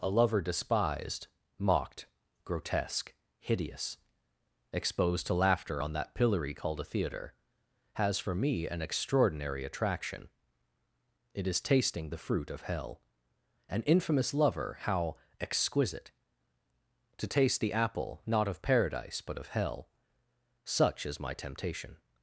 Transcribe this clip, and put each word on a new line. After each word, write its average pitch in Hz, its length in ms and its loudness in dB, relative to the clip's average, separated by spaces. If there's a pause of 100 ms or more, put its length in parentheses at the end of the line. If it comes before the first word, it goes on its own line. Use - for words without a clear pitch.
A 95 60 0
lover 107 320 4
despised, 87 840 -2 (320)
mocked, 90 480 2 (360)
grotesque, - 680 -2 (260)
hideous, 85 580 -4 (760)
exposed 90 540 0
to 95 80 2
laughter 87 480 2
on 76 100 -2
that 78 240 -4
pillory 87 380 2
called 78 260 -4
a - 60 -4
theatre, 76 480 -4 (640)
has 101 220 2
for - 160 -2
me 98 320 0
an 85 160 -4
extraordinary 76 840 0
attraction. - 640 -4 (1040)
It 92 140 0
is 87 100 0
tasting 90 520 2
the 80 60 -6
fruit 82 320 -2
of 71 140 -6
hell. 69 380 -4 (680)
An 104 140 -2
infamous 156 500 4
lover, 98 480 2
how 87 360 0 (240)
exquisite! - 720 -2 (1040)
To 110 100 -4
taste 135 320 4
the - 140 0
apple, 101 520 -2
not 107 220 2
of 95 140 -4
Paradise, 82 600 0
but - 160 -6
of 69 120 -10
hell 78 400 -2 (760)
such - 420 0
is 71 120 -6
my 67 140 -4
temptation. 69 640 -6 (260)